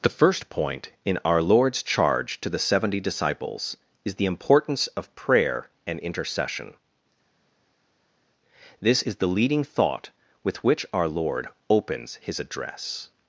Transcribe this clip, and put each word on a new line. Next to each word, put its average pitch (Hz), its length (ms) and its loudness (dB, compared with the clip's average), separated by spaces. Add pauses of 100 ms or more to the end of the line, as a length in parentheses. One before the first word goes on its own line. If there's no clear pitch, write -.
The - 60 4
first - 400 0
point 69 400 -6 (160)
in 92 180 0
our 82 200 4
Lord's 120 400 4
charge 65 580 0
to - 80 -6
the 85 80 -4
seventy 101 420 0
disciples 82 760 -4 (260)
is 98 120 -6
the 98 100 0
importance 139 640 2 (100)
of - 160 -10
prayer 71 560 0 (160)
and 82 140 -6
intercession. 78 760 -6 (2000)
This 117 200 4
is 107 160 -4
the 92 100 2
leading 127 360 2
thought 80 460 -2 (340)
with - 200 -4
which 135 280 2
our 87 180 0
Lord 76 400 -4 (200)
opens 67 520 0
His - 180 -8
address. - 720 -10 (180)